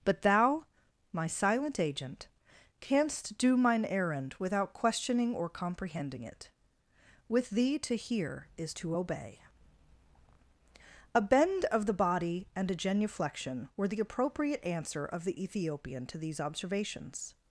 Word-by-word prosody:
But 195 -1 +2
thou, 235 +10 +6 0.5
my 165 -2 -1
silent 225 - +1
agent, 140 -5 -3 0.5
canst 280 -6 +1
do 255 +1 +6
mine 235 -3 +5
errand 165 -9 -1
without 195 0 0
questioning 240 +1 +2
or 170 0 -3
comprehending 170 -8 -6
it; 115 - -14 0.8
with 245 0 +2
thee 250 +7 +3
to 245 -5 -1
hear 215 - -4
is 160 -2 -5
to 165 -2 -4
obey." 180 +1 -4 1.8
A 235 - +8
bend 310 - +5
of 220 -1 +2
the 225 - +2
body 180 -1 +1
and 190 +1 -1
a 190 - 0
genuflection 160 - -2
were 200 0 +1
the 215 +2 -4
appropriate 285 +6 -1
answer 165 -4 -3
of 170 +3 -6
the 185 -1 -3
Ethiopian 150 - -5
to 165 - -10
these 160 -1 -6
observations. 190 +8 -4
195 Hz, 135 wpm, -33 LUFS, 165-235 Hz, 1.8 s, A